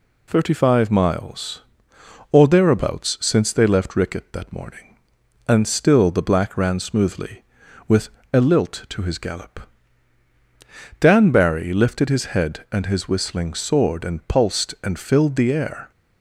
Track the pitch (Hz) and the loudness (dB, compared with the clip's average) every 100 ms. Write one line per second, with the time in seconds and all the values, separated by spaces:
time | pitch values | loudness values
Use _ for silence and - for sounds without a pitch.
0 | _ _ _ 165 160 156 135 123 107 104 | _ _ _ -2 -2 0 2 2 2 2
1 | 90 80 95 - - - _ _ _ _ | 2 -2 -10 -14 -14 -14 _ _ _ _
2 | - - - 147 143 180 185 120 - - | -20 -20 2 6 6 6 4 2 -2 -6
3 | - - - 110 107 - 110 95 - - | -8 -6 0 0 0 2 4 2 0 -4
4 | 90 - _ 87 - 82 - - - _ | -4 -6 _ -16 -12 -14 -14 -18 -20 _
5 | _ _ _ _ - 113 107 - - 143 | _ _ _ _ 0 0 0 -2 4 4
6 | 90 92 - 95 98 - 92 92 - 110 | 4 0 0 0 0 -2 -2 -2 -4 0
7 | 95 - - - _ _ - - - 110 | 0 -2 -14 -16 _ _ -20 -20 0 0
8 | - _ _ 131 127 170 87 - - - | 0 _ _ 0 2 2 0 -10 -14 -8
9 | 90 82 90 85 - - - _ _ _ | -8 -8 -10 -12 -14 -20 -20 _ _ _
10 | _ _ _ _ _ _ _ - - - | _ _ _ _ _ _ _ -20 -20 2
11 | 156 214 202 113 87 80 87 92 120 - | 4 6 6 4 2 0 -4 0 0 0
12 | 135 135 - 95 80 78 - 104 92 98 | -2 -2 -2 -2 -2 -6 -8 -6 -2 -4
13 | - 95 - 90 85 78 - 151 95 85 | -2 -4 -4 -6 -6 -8 -2 0 0 -2
14 | 85 82 - 131 107 - - - 104 85 | -8 -8 -2 0 0 -2 -10 -8 -8 -8
15 | - 135 151 131 120 151 135 - - _ | 0 0 0 0 -2 -2 -6 -10 -18 _
16 | _ _ | _ _